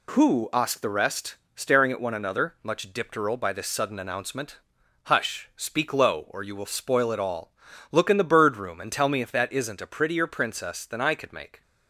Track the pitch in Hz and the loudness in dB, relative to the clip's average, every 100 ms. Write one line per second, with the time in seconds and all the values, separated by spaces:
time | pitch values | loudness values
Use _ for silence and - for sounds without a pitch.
0 | - 233 302 135 110 123 117 - 113 101 | 0 4 6 4 2 0 0 -2 -4 0
1 | 123 - - - _ - - 139 131 127 | 0 -2 -10 -16 _ -14 4 6 6 0
2 | 117 110 101 98 165 _ 110 107 98 104 | -4 -4 -4 -2 -4 _ -8 -8 -8 -8
3 | 113 117 104 123 104 98 - - 107 101 | -8 -4 -2 0 -2 -2 -6 -4 -4 -4
4 | 95 92 95 131 147 - _ _ _ _ | -8 -8 -8 -10 -12 -16 _ _ _ _
5 | - 143 - - - - - 156 151 135 | 2 2 2 -8 -14 -12 -6 -4 -2 4
6 | 123 80 - 98 101 101 101 - - 123 | 4 4 -8 -12 -10 -10 -8 -8 0 2
7 | 117 107 95 82 - _ - - - 147 | 2 0 -2 -4 -10 _ -20 -20 2 2
8 | 175 202 165 160 156 113 92 85 107 - | 4 2 6 6 6 4 -10 -10 -8 0
9 | 143 139 117 123 123 135 113 98 95 - | 0 0 -2 -2 0 -2 -4 -8 -12 -2
10 | 156 165 165 - 120 - 87 - - 113 | 0 0 -2 -2 -4 -4 -8 -10 -10 -2
11 | 139 156 - 78 73 - _ _ | 0 -2 -8 -14 -16 -20 _ _